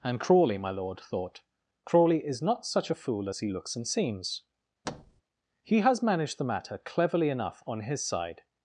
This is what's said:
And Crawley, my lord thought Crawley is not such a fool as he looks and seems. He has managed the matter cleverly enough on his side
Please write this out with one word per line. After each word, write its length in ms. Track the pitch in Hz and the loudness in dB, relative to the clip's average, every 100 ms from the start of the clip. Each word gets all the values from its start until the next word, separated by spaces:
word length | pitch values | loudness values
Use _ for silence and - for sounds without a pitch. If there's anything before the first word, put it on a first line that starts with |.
And 160 | 127 123 | -2 -4
Crawley, 380 | - 180 151 98 | 6 6 6 2
my 140 | 98 | -2
lord 280 | 95 92 92 | -4 -4 -8
thought 420 | - 95 90 - _ _ _ _ | -6 -6 -6 -10 _ _ _ _
Crawley 400 | - 170 170 160 | 2 6 6 4
is 160 | 147 123 | 0 -2
not 240 | 165 247 | -2 -2
such 240 | - - - | 0 -2 0
a 60 | |
fool 340 | - - 104 98 | -4 -2 -2 -4
as 120 | 95 | -4
he 120 | 107 | -4
looks 240 | 92 - 123 | -4 -6 -8
and 100 | 101 | -4
seems. 580 | - 151 98 - - _ _ _ _ - - - _ _ _ _ _ | -2 -2 -4 -8 -10 _ _ _ _ -12 -12 -20 _ _ _ _ _
He 180 | - 220 | 0 4
has 220 | 226 247 | 4 2
managed 360 | 233 170 156 - | 0 0 -2 -2
the 60 | |
matter 340 | 131 98 - 104 | -2 -2 -6 -12
cleverly 460 | - - 170 175 151 | -6 0 2 2 0
enough 340 | 127 95 - - | 0 -4 -6 -8
on 160 | 110 | -6
his 240 | 104 143 - | -4 -6 -4
side 360 | 92 85 82 _ _ | -4 -6 -10 _ _